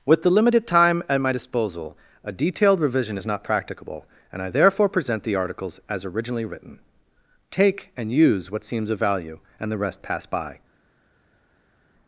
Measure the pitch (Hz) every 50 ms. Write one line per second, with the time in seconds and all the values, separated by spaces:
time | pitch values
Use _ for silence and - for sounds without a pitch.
0 | _ 135 160 160 - 185 180 208 220 240 226 233 - - 175 170 170 170 170 170
1 | - - 139 135 135 131 127 127 - _ - 120 113 98 80 85 80 78 78 _
2 | _ _ _ _ - 104 95 90 139 180 175 - 208 202 196 175 156 135 120 131
3 | 120 104 104 98 92 110 104 101 - - 110 101 95 - 101 - - - 80 78
4 | - _ _ _ _ _ - 92 92 95 - 135 165 196 - - 208 196 - 185
5 | 147 - 113 107 - 117 101 95 92 87 92 - 95 90 - - _ - 107 95
6 | 90 95 90 110 117 120 123 117 113 104 85 - - - - - _ _ _ _
7 | _ _ _ _ _ _ _ _ _ _ - - 202 202 190 202 - _ _ -
8 | 117 107 120 143 165 143 107 95 85 95 101 101 - - 120 113 110 104 113 95
9 | 110 101 101 95 82 80 80 80 _ _ _ _ 113 107 110 101 101 95 - -
10 | - - 90 82 - - - 87 80 73 71 - _ _ _ _ _ _ _ _
11 | _ _ _ _ _ _ _ _ _ _ _ _ _ _ _ _ _ _ _ _
12 | _